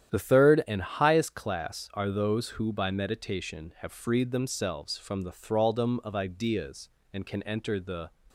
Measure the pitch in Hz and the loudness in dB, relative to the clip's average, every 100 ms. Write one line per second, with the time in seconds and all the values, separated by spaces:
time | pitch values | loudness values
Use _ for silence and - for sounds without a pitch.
0 | _ 104 - 131 143 156 - 101 85 - | _ -4 6 8 10 8 4 -4 -4 2
1 | 147 160 156 - 110 90 78 - - 104 | 4 4 2 -6 -4 -4 -4 -10 -10 -2
2 | 101 101 104 110 - - 110 104 95 98 | 0 2 2 0 -2 -4 -4 -2 -2 -2
3 | 98 110 - 95 - 78 82 - 90 - | -2 -4 -4 -6 -6 -10 -12 -12 -14 -8
4 | - 120 127 123 131 - 101 73 - - | 0 0 2 -2 -2 -2 -4 -4 -8 -10
5 | - 98 90 - - 110 113 110 120 123 | -4 -4 -4 -10 -2 4 4 2 0 0
6 | 107 101 95 90 117 104 71 - - _ | -2 -4 -4 -4 -2 -2 -4 -12 -20 _
7 | _ 98 95 104 98 110 110 101 92 87 | _ -10 -6 -6 -4 -6 -2 -4 -4 -8
8 | 82 _ _ | -8 _ _